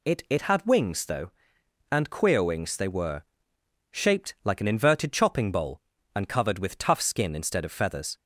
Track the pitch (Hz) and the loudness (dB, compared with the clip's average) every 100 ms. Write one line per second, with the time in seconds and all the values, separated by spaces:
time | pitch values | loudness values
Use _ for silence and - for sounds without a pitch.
0 | - 170 - 143 - 196 220 247 104 82 | -2 -4 0 -2 2 0 4 2 2 -4
1 | - 73 82 _ _ _ _ _ _ 147 | -4 -6 -6 _ _ _ _ _ _ -2
2 | 147 - 208 131 87 82 80 - 95 90 | -2 2 4 4 2 -2 -6 -4 -4 -2
3 | 85 76 _ _ _ _ _ _ _ - | -4 -6 _ _ _ _ _ _ _ 0
4 | 202 196 - - 104 98 104 110 147 156 | 2 2 -2 -6 -4 0 0 4 4 4
5 | 151 - 214 - 104 90 73 78 _ _ | 0 2 2 2 -2 -2 -4 -8 _ _
6 | _ 104 98 127 107 92 95 - - 185 | _ -6 -2 0 0 -2 -4 -4 0 0
7 | - - 95 78 - 92 80 - 98 73 | 0 -2 -2 -4 -4 -4 -4 -2 -2 -2
8 | 76 - | -8 -12